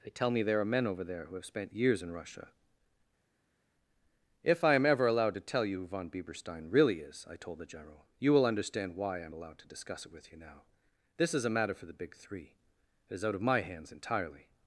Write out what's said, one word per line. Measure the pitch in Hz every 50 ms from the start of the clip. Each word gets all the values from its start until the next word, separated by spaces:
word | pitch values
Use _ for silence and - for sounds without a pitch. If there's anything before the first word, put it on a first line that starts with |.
| _
They | 107
tell | _ - 127 123
me | 120 117
there | 104 104 107 107
are | 101 107 120
men | 127 123
over | 107 92 90 90
there | 85 90 85 78
who | 78 90
have | 92 -
spent | - _ 110 98 - 101
years | 107 120 131 117 -
in | 85 87
Russia." | 85 85 78 - - - - - _ _ _ _ _ _ _ _ _ _ _ _ _ _ _ _ _ _ _ _ _ _ _ _ _ _ _ _ _ _ _ _ _ _ _ _ _ _
"If | - 160 170 160 -
I | 156 143
am | 135 135
ever | 147 147 123 131
allowed | 117 113 117 113 107 95
to | 98
tell | - - - 131 110
you | 101 98 92
who | 92 85
Von | 101 95 90 80
Bieberstein | 92 92 82 - 78 - - - 85 82 80 80
really | 98 139 156 123 95 80
is," | 73 73 - - - -
I | 85
told | - - 90 85 78
the | 82
General, | - - 80 78 78 73 73 - _ _ _
"you | 135 143
will | 147 143 131
understand | 117 110 104 95 - - 110 98 92 82
why | 92 101 98 92 87
I | 85
am | 78
allowed | 78 80 85 80 78 -
to | - 73
discuss | 76 - - - 95 - -
it | 76
with | 80 78 - - -
you |
now. | 80 80 76 73 71 _ _ _ _ _ _ _ _ _ _ _
This | - 165 165 -
is | 143 117
a | 117
matter | 110 113 110 98 95
for | - -
the | 82 78 -
Big | 90 82 -
Three. | - - - 101 92 - - _ _ _ _ _ _ _ _ _ _ _ _
It | 104
is | 92 101
out | 107 101
of | 90
my | 104 127 127 117
hands | - 95 90 80 78 - -
entirely." | - - - 117 104 90 78 71 69 - _ _ _ _